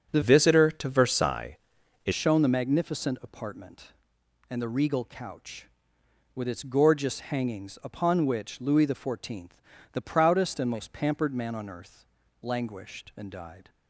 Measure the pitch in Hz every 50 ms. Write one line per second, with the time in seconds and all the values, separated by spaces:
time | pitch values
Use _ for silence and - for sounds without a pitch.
0 | _ _ - 151 107 110 131 151 - 165 160 160 156 156 156 _ - 135 135 135
1 | 127 120 - - 82 69 64 57 57 60 - _ _ _ _ _ _ _ _ _
2 | _ - 92 - - 165 156 156 151 131 127 127 127 127 139 165 160 - 156 -
3 | - 135 135 - - - - - 113 107 - 104 95 92 - - - - _ _
4 | _ _ _ _ _ _ _ _ _ _ 123 120 120 113 117 131 147 151 139 127
5 | 117 _ - - 127 101 87 - _ - - - - _ _ _ _ _ _ _
6 | _ _ _ _ _ _ _ 131 123 123 117 - - 135 120 139 147 156 160 147
7 | 139 131 - - - - 147 135 127 123 113 98 98 98 - - - 131 - -
8 | 175 170 175 180 156 135 123 110 104 - - - 120 139 147 151 151 139 131 -
9 | - 139 120 - - - 117 95 87 - - _ _ _ - - - _ _ 127
10 | - - - 165 160 165 180 185 185 - - - 131 120 120 110 - - - -
11 | 151 147 147 - 156 143 135 123 117 117 113 110 107 101 92 85 98 - _ _
12 | _ _ _ _ _ _ _ _ - 120 123 123 120 110 101 95 - - - -
13 | - - _ - 107 98 95 92 85 82 80 - - - _ _ _